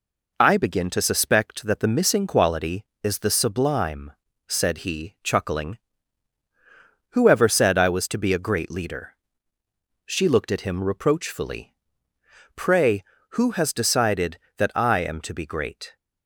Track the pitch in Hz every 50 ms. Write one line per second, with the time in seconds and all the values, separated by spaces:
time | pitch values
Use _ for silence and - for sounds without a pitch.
0 | _ _ _ _ _ _ _ _ 113 143 196 202 131 98 - 98 87 90 - 107
1 | - - 98 - - _ 120 107 110 - _ - - 107 101 - - 110 110 143
2 | 185 - - 202 196 185 - 120 90 82 82 80 80 82 90 95 - _ _ _
3 | - 104 101 - - 107 - - - 117 95 123 131 147 151 123 92 80 76 71
4 | 71 71 - _ _ _ _ _ _ _ - - - 87 82 73 - 92 80 76
5 | 78 90 _ _ _ - - 101 - - 78 76 73 76 107 _ _ _ _ _
6 | _ _ _ _ _ _ _ _ _ _ _ _ _ _ - - - _ _ _
7 | _ _ - 247 247 214 151 110 120 107 - - 127 98 90 92 90 92 90 92
8 | - - - 107 101 98 92 87 90 104 107 85 78 - 85 95 85 78 - 64
9 | - - _ _ _ _ _ _ _ _ _ _ _ _ _ _ _ _ _ _
10 | _ - - - 190 180 131 104 - - 101 - - 95 87 90 95 95 98 _
11 | - 151 151 170 - - - - 78 65 64 57 55 _ _ _ _ _ _ _
12 | _ _ _ _ _ _ _ - - _ _ - - - 185 180 156 120 104 98
13 | _ _ _ _ _ _ - - 240 247 208 180 160 - - - 113 - - 131
14 | 117 110 101 92 87 85 82 _ _ _ _ - 104 - - - 117 120 110 90
15 | 85 80 80 80 - - 87 82 80 - - 80 71 60 - _ - - _ _
16 | _ _ _ _ _